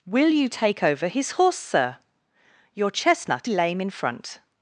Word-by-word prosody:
Will 260 +11 +3
you 295 -5 +3
take 215 -3 -1
over 145 +3 +1
his 270 +9 -3
horse, 365 0 +3
sir? - - -1 0.8
Your 205 -1 -1
chestnut 330 +2 0
lame 175 -3 0
in 190 +1 -3
front." - - -7
220 Hz, 155 wpm, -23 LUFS, 190-300 Hz, 0.8 s, Will